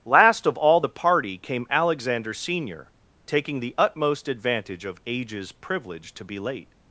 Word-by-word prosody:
Last 225 0 +7
of - - +2
all 160 +3 +6
the - - -1
party 170 - +1
came 120 +6 -6
Alexander 125 -9 0
Senior, 165 - -6 0.3
taking 145 -2 -2
the 120 +1 -7
utmost 145 -2 +1
advantage 110 -7 -3
of 95 -2 -10
age's 110 -5 -6
privilege 85 - -8
to - - -15
be 100 -1 -10
late. 100 - -8
125 Hz, 155 wpm, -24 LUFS, 100-155 Hz, 0.3 s, Last